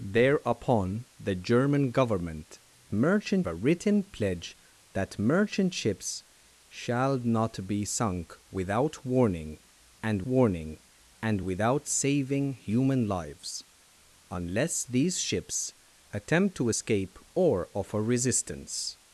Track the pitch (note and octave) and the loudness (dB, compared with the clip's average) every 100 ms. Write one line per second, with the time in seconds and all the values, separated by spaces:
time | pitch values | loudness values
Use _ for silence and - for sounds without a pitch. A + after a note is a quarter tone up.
0 | G#2 A2 B2+ D3+ A#2+ A#2 - A#2 F#2 G#2+ | 0 4 4 4 0 -2 2 2 2 -4
1 | B2 - - F#2 F2+ A#2+ C#3 C#3+ C#3 B2 | -8 -8 -4 -4 2 4 4 2 2 2
2 | B2 G2 E2+ D#2 - - - - - G2 | 2 0 -2 -8 -14 -20 -20 -20 -4 0
3 | D3 G#3 - G3 F2+ E2+ A#2+ F3 G#3 G#3 | 2 2 0 0 0 0 0 2 2 0
4 | F#3+ - G2+ F2+ - - - - _ G2 | -2 -4 -2 -2 -8 -18 -20 -20 _ -4
5 | F#2+ - G#2+ F3 G#3 - F#3 - A2+ F#2+ | -4 0 2 2 2 0 0 0 -2 -2
6 | - - - - - - - - - A#2+ | -6 -10 -14 -20 -20 -20 -20 -10 -4 0
7 | C3+ C3+ A#2 A2+ A2 - F#2+ G#2 G2+ - | 0 0 2 2 0 -2 -4 -2 -2 -2
8 | A2+ F2+ E2+ - - F#2+ F#2 G#2+ D3+ - | -2 -2 -6 -16 -8 -6 -2 0 0 -4
9 | B2+ B2+ A#2 E2 D#2 D2+ - _ - - | 0 4 4 2 -6 -14 -20 _ -20 -8
10 | A2 G#2 F#2 B2+ A#2+ F2 D#2 D2+ - _ | -4 -2 0 4 4 2 -6 -14 -20 _
11 | - - A2+ G2+ F#2 F#2 A2 C#3+ - - | -20 -6 -2 -2 -2 0 0 0 -2 -2
12 | C3+ C#3+ C3 C#3 C#3 B2+ - A2+ C3+ C3+ | 0 0 0 -2 -2 -4 -2 2 2 2
13 | G#2+ F#2 D2+ C#2+ - - - _ - - | 2 -2 -4 -12 -12 -12 -14 _ -20 -20
14 | - - - F2+ F2 G2 E3 - - B2 | -20 -20 -10 -6 -2 -2 0 -2 -2 0
15 | E3+ F3+ - F#2 - - - - - - | 0 0 -2 -2 -2 -6 -6 -12 -20 -20
16 | - G#2 - D#3+ G3 - A#2+ G#2+ - G#2 | -10 -10 0 2 2 2 0 0 0 0
17 | F#2+ - - - F3+ G2 E2 G#2 F#2+ G#2+ | 0 -10 -6 2 4 2 -2 -6 -4 -2
18 | A2 B2 B2+ - - C#2+ - - - - | 0 0 2 -2 -4 -12 -10 -8 -8 -12
19 | - | -20